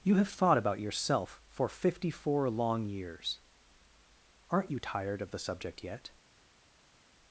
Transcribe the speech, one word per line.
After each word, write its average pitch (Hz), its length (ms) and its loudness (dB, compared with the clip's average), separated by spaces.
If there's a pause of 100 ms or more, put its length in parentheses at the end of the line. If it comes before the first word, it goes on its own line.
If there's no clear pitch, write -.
You 196 120 6
have 196 140 4
thought 175 280 6
about 107 240 2
yourself 104 680 -2
for 127 200 -2
fifty 180 420 0
four 143 400 0
long 113 360 0
years. 92 540 -6 (1080)
Aren't 190 220 0
you 123 80 -2
tired 101 420 -4
of 95 100 -6
the 87 60 -6
subject 90 440 -8
yet?" 92 300 -12 (1200)